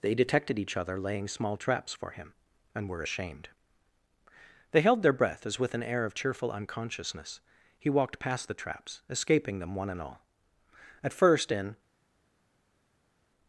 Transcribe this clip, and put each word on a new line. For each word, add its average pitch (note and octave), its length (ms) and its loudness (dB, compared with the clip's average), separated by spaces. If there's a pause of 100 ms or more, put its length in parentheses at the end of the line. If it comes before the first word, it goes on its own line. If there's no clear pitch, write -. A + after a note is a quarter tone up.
They G#2 140 0
detected B2+ 420 2
each G2+ 200 -4
other F#2 220 -4
laying G2+ 280 -4
small G#2 300 -4
traps - 360 -2
for - 200 -10
him, - 220 -16 (400)
and G#2 140 -4
were E2+ 160 -6
ashamed. D2+ 480 -8 (1200)
They D3+ 100 8
held A3 200 6
their D3+ 100 8
breath A#2 340 2
as G#2+ 120 -4
with B2 160 0
an A#2 80 -2
air A#2 240 -2
of G#2 80 -6
cheerful B2 380 -2
unconsciousness G#2 880 -8 (400)
he D3+ 100 0
walked C#3 280 2
past - 320 -4
the G#2 60 -6
traps, - 560 -10
escaping C3 500 2
them F2+ 160 -6
one G2 140 -4
and F2+ 120 -6
all. - 200 -12 (840)
At C#3 100 -2
first E3 380 6
in G2+ 240 -2 (1700)